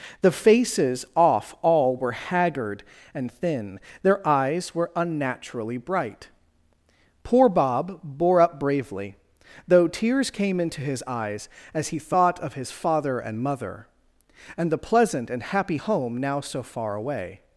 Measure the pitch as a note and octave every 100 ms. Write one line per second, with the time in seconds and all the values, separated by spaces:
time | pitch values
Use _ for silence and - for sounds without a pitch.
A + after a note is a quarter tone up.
0 | - - F#3 - A3 A3+ B3 - C3+ B2+
1 | - - E3 A2 - - E3+ D#3+ B2+ B2+
2 | B2+ A#2 - F3+ F3 C#3+ G#2+ G2+ - -
3 | - D3+ B2 _ F3 C#3 G2+ F#2+ - -
4 | F#3+ G3+ F3 C#3+ C3+ E3+ F3 E3 E3+ F3
5 | E3+ D#3 C3+ A#2+ - B2 A2 B2 A#2+ F#3
6 | B2 G2+ - _ _ _ _ _ _ _
7 | _ _ - B3 C4 F3 C3+ A#2+ F3 F#3
8 | D3+ C3+ F3 F3+ E3+ D3 C#3+ C#3+ A#2+ G2
9 | G2 F#2+ _ _ - - - F3+ E3+ -
10 | A3+ C4+ B3+ - G3+ F3+ E3+ D3+ C#3 C3
11 | - A#2+ G#2+ G#2 - - - D#3+ - D#3+
12 | - F#3 F3+ F3 D3+ - B2 - E3+ D#3
13 | C#3+ B2 A2+ A2 C3+ C#3 G2+ - - _
14 | _ _ _ _ - - E3+ D3+ - A#3
15 | A3+ D3 A2+ B2 - G3 F#3+ D3 - G3+
16 | B2 A#2+ C#3 C#3+ - C#3 A#2 - A2 G2+
17 | A#2+ C3 F2+ F#2+ _